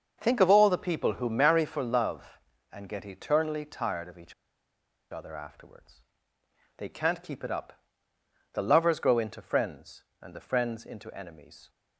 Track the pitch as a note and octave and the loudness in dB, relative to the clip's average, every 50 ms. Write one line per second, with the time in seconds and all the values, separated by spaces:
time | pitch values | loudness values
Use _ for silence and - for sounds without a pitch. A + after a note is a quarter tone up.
0 | _ _ _ _ - A3+ B3+ A3 G3 E3 G3+ G#3 G#3 G3+ F#3 - - F#3 E3+ D3 | _ _ _ _ 0 0 4 6 6 8 8 8 8 6 4 0 -2 -4 -2 0
1 | - A2+ G2+ - B2 A#2 A2+ A#2 C#3 D3+ E3 E3 D#3 - - D3+ C3 A#2+ A#2+ B2 | 0 0 0 0 -2 -2 2 4 4 6 6 4 2 0 -2 -4 -2 0 0 0
2 | A2+ F#2+ E2 - - - - _ _ _ _ _ _ _ - G#2 G2+ F2+ G#2 G2 | 0 0 -4 -6 -12 -20 -20 _ _ _ _ _ _ _ -14 -14 -10 -8 -8 -8
3 | F2 G2+ F#2 F#2 - - D3 D#3 D#3+ D#3 D3+ D3+ D3+ D3 - - A#2+ G#2+ F#2 E2+ | -8 -10 -14 _ -2 2 2 2 2 0 -4 -6 -8 -10 -8 -4 -4 -2 -2 -4
4 | E2+ F2 F2 F2+ E2+ - - _ _ _ _ _ _ _ _ _ _ _ _ _ | -6 -10 -14 -16 -18 -20 -20 _ _ _ _ _ _ _ _ _ _ _ _ _
5 | _ _ - E2 D#2+ E2 D#2 D2+ D2 D2 - - - D#2 G1+ G1+ _ - - _ | _ _ -12 -12 -10 -10 -10 -10 -10 -12 -16 -20 -20 -20 -20 -20 _ -20 -20 _
6 | _ _ _ _ _ _ _ _ _ _ _ _ _ _ _ - G#2 G2 _ - | _ _ _ _ _ _ _ _ _ _ _ _ _ _ _ -12 -12 -10 _ -2
7 | D#3 D#3+ F3 E3 - - C#3+ - - - - D#2+ - - - _ _ _ _ _ | -2 -2 -2 -2 -8 -10 -10 -8 -6 -6 -6 -6 -6 -10 -20 _ _ _ _ _
8 | _ _ _ _ _ _ _ _ _ _ _ G#2+ G2 G#2+ C#3 E3 E3 E3+ D#3+ - | _ _ _ _ _ _ _ _ _ _ _ -4 2 4 4 4 4 2 0 2
9 | - C#3 B2 A#2 A2+ G#2+ - A#2 - _ - C3+ A#2 F#2+ D2+ C#2 - - - - | 2 2 2 2 0 -2 -8 -14 -8 _ 0 0 0 0 -6 -12 -18 -20 -20 -20
10 | _ _ _ _ - F2+ E2+ E2+ - _ C3 B2 B2 A#2+ A#2 A2 - - A2 G2+ | _ _ _ _ -18 -14 -14 -14 -8 _ 0 0 0 0 -4 -8 -10 -12 -14 -12
11 | - A2 - F#2+ F#2+ F2 D#2+ D#2 D2 D2 D2+ - - _ _ _ _ _ _ | -12 -12 -12 -12 -12 -12 -14 -18 -20 -20 -20 -20 -20 _ _ _ _ _ _